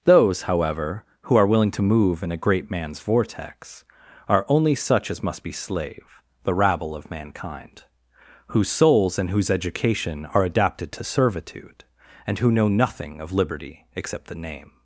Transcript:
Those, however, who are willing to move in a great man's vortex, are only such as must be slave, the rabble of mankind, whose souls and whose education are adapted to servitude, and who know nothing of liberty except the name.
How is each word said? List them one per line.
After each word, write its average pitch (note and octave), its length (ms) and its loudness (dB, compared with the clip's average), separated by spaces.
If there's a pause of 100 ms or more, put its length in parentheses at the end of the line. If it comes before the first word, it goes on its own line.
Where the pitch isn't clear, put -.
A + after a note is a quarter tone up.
Those, C3+ 380 6
however, E2 640 -2 (180)
who C3 120 2
are G#2 100 8
willing G#2+ 260 2
to - 100 -4
move G2 420 2
in E2+ 80 -6
a E2+ 60 -4
great F#2 340 0
man's D#2 280 -6
vortex, - 840 -4 (440)
are G2 220 2
only D#3 240 4
such - 380 0
as E2+ 100 -6
must E2+ 220 -6
be E2 80 -8
slave, - 720 -8 (220)
the F#2+ 100 -2
rabble F2 420 0
of D2+ 160 -14
mankind, D2+ 720 -12 (640)
whose G#2+ 220 0
souls A2+ 500 4
and F#2 100 -4
whose G2 220 0
education F2+ 840 -4
are G2 100 4
adapted F2+ 500 -2
to - 100 -14
servitude, - 800 -4 (420)
and G#2+ 140 -4
who B2 120 2
know A2 160 2
nothing F#2 540 -2
of D#2+ 100 -10
liberty D2+ 540 -2 (100)
except - 320 -10
the - 80 -12
name. D#2+ 360 -12 (140)